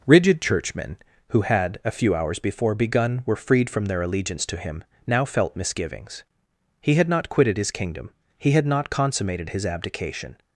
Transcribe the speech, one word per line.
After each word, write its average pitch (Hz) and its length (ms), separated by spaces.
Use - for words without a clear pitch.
Rigid 175 340
Churchmen, - 560
who 113 120
had, 95 440
a 113 60
few 101 240
hours 80 240
before, 107 340
begun 117 540
were 110 80
freed 123 340
from 104 160
their 95 160
allegiance 90 460
to - 100
him, 80 260
now 120 200
felt - 300
misgivings. - 680
He 147 140
had 170 120
not 170 220
quitted 117 280
his 104 120
kingdom. 76 400
He 143 120
had 147 140
not 143 240
consummated 92 600
his 101 160
abdication. 82 760